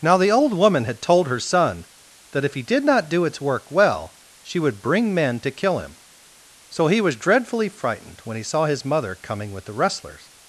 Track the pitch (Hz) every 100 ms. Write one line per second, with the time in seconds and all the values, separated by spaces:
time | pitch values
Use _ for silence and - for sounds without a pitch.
0 | 156 185 190 233 294 185 208 156 117 113
1 | - 175 156 123 - 180 151 85 87 -
2 | - - - 143 139 139 120 254 294 262
3 | 156 170 165 - 143 123 - 160 196 90
4 | 82 - - - - 180 151 104 117 185
5 | 233 180 143 120 135 - 196 151 73 71
6 | - - - - - - - - 156 220
7 | 190 113 165 233 233 233 208 - 123 110
8 | - 82 - 110 107 156 156 135 135 156
9 | 107 92 - 104 104 98 - 107 190 -
10 | - - - -